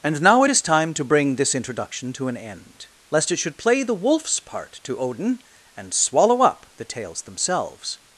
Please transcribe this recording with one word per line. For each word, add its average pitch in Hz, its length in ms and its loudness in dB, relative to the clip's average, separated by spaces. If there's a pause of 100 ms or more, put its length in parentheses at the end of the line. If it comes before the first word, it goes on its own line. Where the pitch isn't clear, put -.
And 147 180 -2
now 220 220 6
it 277 80 4
is 277 120 2
time 160 320 2
to 151 100 -4
bring 143 320 2
this 139 180 0
introduction 123 600 -6
to 131 160 -6
an 120 80 -6
end, 98 500 -16 (240)
lest 151 220 0
it 160 40 -2
should 151 200 -6
play 262 260 2
the 233 120 -2
Wolf's 269 440 0
part - 440 -12
to 123 140 -6
Odin, 131 420 -4 (360)
and 95 180 -12
swallow 220 480 4
up - 260 2 (100)
the 117 80 -12
Tales 92 380 -10
themselves. - 760 -6 (180)